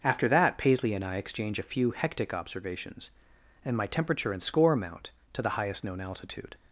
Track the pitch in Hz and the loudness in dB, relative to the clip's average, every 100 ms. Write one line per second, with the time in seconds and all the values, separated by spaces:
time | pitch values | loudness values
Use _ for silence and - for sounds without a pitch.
0 | 135 127 123 147 170 - 139 127 120 101 | 2 2 6 6 6 4 4 4 4 0
1 | 95 92 - - 107 104 - 127 123 - | -2 -4 -4 -4 -4 -4 -4 0 0 2
2 | 160 - 107 90 82 95 95 90 - - | -2 -2 -4 -4 -6 -8 -6 -8 -10 -12
3 | - _ _ - _ _ 139 117 101 - | -14 _ _ -20 _ _ -4 -2 0 0
4 | 160 160 113 95 - 156 165 139 90 82 | 0 -2 -2 -2 0 4 6 4 -2 -10
5 | - _ _ - 110 - 101 95 101 92 | -16 _ _ -4 -2 -2 -2 -4 -6 -6
6 | 95 92 95 - - - _ | -6 -8 -10 -12 -12 -18 _